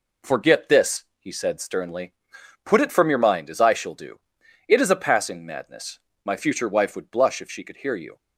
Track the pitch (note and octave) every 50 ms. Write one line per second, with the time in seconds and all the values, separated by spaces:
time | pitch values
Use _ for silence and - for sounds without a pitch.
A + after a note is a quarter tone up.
0 | _ _ _ _ - - C3+ A2+ G2 D#3+ D#3 - - - D3 B2+ G2 - - -
1 | _ _ _ _ _ G2 F2 - - F2+ E2 D#2 - - - F#2+ F2+ F2 E2+ F2+
2 | F2+ F2+ _ _ _ _ - - - - _ _ _ - G3+ A#3 D4 C4 - -
3 | E3+ D#3+ C#3+ B2 A#2 G#2+ F#2+ E2+ D2+ D#2 D#2+ - A#2 A2+ G#2 - - F2+ D#2 -
4 | D#2+ C2 G#1 _ _ _ _ _ _ _ _ _ _ - G3+ B3+ C#4 F#3 F#3 -
5 | - D3 B2 G#2+ - - F#2+ F2 E2 E2 D#2 C2 - _ - - - - - _
6 | _ _ _ _ _ G2+ G2 - - D#3 B2+ - B2 G#2 F#2+ G#2+ G2+ - - F#2+
7 | E2 _ - A2+ C3 A#2 - - F2+ - - - - - - - - C#3 A#2+ F#2
8 | D2+ A1 G1+ _ _ _ _